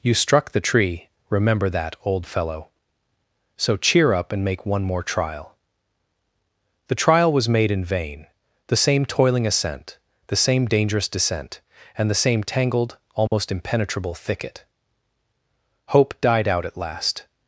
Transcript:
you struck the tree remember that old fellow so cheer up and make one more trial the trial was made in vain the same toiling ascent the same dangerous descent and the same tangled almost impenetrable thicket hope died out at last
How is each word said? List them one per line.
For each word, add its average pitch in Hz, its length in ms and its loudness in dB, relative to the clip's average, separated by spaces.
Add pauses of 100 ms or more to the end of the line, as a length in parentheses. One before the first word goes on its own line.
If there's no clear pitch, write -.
you 120 120 4
struck - 360 2
the 101 100 0
tree 92 480 0 (200)
remember 104 400 2
that 82 340 -6
old 95 220 -2
fellow 80 440 -6 (880)
so 110 180 0
cheer 147 380 2
up 87 180 -2
and 101 100 -2
make 95 240 -2
one 101 160 0
more 92 220 -2
trial 78 520 -6 (1300)
the 131 60 -2
trial 165 360 4
was 127 200 0
made 113 200 4
in 95 140 -2
vain 80 420 -6 (420)
the 117 100 0
same 143 280 2
toiling 123 400 2
ascent 80 540 -4 (300)
the 98 80 -2
same 127 300 2
dangerous 107 420 0
descent 80 500 -6 (380)
and 107 120 0
the 104 140 0
same 117 220 2
tangled 123 520 -2 (200)
almost 110 340 0
impenetrable 95 640 -4
thicket - 480 -8 (1200)
hope 139 340 4
died 113 260 2
out 87 180 0
at 85 120 -10
last 82 480 -8 (220)